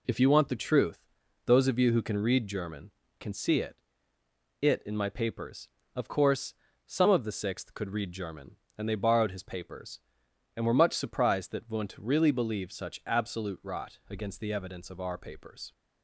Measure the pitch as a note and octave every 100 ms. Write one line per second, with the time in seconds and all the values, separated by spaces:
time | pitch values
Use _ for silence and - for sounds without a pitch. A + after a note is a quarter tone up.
0 | - A2+ C3 D3 C#3+ A#2+ - D3+ F#2 -
1 | _ _ _ _ - B2 C3 A#2+ B2 A#2
2 | G#2+ G#2 A2 B2+ G#2 G2 F2 D2 F#2+ _
3 | _ _ G#2+ G2+ - D3 D2+ - _ _
4 | _ _ _ _ _ _ D3 C3 G#2 G#2+
5 | G2+ - A#2 - D2 - - _ _ B2+
6 | - - C#3+ C3+ - _ _ _ _ -
7 | F#3+ F3+ G#2+ - G2+ F#2 - - G2 G#2+
8 | G2 F2 E2+ D2+ C2+ - _ - G#2+ G#2+
9 | A2+ A#2 A2 F#2 - F#2 F2 D2 - -
10 | _ _ _ _ _ - A2+ B2 E3 -
11 | - - A#2+ G2 - G#2 - A2 G#2 -
12 | G2+ D3+ D#3+ B2+ A#2 G#2 F#2 - F2+ -
13 | - A#2 A2 A#2 G#2+ F#2+ F#2+ F2 C2+ -
14 | _ G#2+ G2+ - G#2+ G#2 F#2 F2+ - F#2
15 | F#2 F2 - - - - - _ _ _